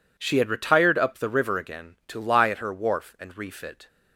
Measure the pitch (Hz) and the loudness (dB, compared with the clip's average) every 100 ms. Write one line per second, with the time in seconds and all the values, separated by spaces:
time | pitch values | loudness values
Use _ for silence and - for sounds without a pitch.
0 | _ _ - 135 110 110 - 156 175 143 | _ _ 0 0 2 -2 2 4 6 4
1 | 92 - 113 127 113 95 85 80 85 90 | 0 -2 -2 -2 -2 -4 -6 -14 -16 _
2 | - 113 110 120 113 101 110 95 113 90 | -14 -10 2 4 4 0 -6 -4 0 0
3 | - _ 90 95 101 - 82 - - _ | -4 _ -18 -12 -14 -12 -16 -16 -20 _
4 | _ | _